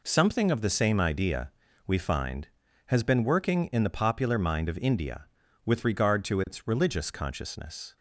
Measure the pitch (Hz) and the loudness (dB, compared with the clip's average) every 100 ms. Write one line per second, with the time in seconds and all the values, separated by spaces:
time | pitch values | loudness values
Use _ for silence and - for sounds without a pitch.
0 | - - 190 247 202 131 104 - 110 107 | 0 2 4 4 2 2 0 2 2 4
1 | 85 76 95 65 64 _ _ _ - 92 | 2 2 0 -2 -6 _ _ _ -2 -2
2 | - 78 65 67 - _ _ _ - 123 | 0 -2 -2 -6 -10 _ _ _ 0 0
3 | 113 127 113 175 - 175 170 117 101 - | 2 2 2 0 2 0 0 2 0 2
4 | 110 - 127 120 85 78 80 85 127 113 | 0 0 0 0 0 0 -2 -2 0 0
5 | 69 60 - _ _ _ - 117 120 104 | -2 -8 -16 _ _ _ -2 0 0 2
6 | 104 104 95 98 95 - - 117 175 85 | 2 2 0 -2 -2 -6 -4 0 0 -2
7 | - - 69 - - - 71 - - _ | -6 -6 -8 -8 -10 -10 -12 -12 -16 _